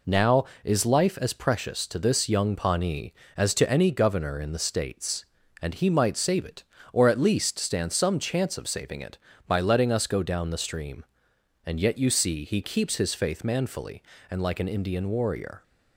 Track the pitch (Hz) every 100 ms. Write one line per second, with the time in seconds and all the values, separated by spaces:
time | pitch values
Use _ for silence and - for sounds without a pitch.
0 | - 95 110 131 - - - 104 117 135
1 | 190 - 123 - - 113 - - - 87
2 | 110 131 - 104 104 98 98 87 90 71
3 | 60 _ - - 104 - - 143 185 131
4 | 110 98 73 71 76 80 - 90 69 -
5 | - - - _ _ - 85 85 190 160
6 | 117 - - 185 - - _ _ - 120
7 | 123 113 185 190 - - - 95 85 -
8 | 180 180 - 170 190 - - - - 71
9 | 58 - _ - - 90 92 120 123 113
10 | - 101 87 87 82 82 - 82 71 64
11 | - _ _ _ _ _ - 82 101 117
12 | 131 - - 78 73 104 - - 220 -
13 | 98 - 87 80 117 123 127 - 53 -
14 | _ - - 92 90 87 92 104 95 90
15 | 98 113 117 65 50 - _ _ _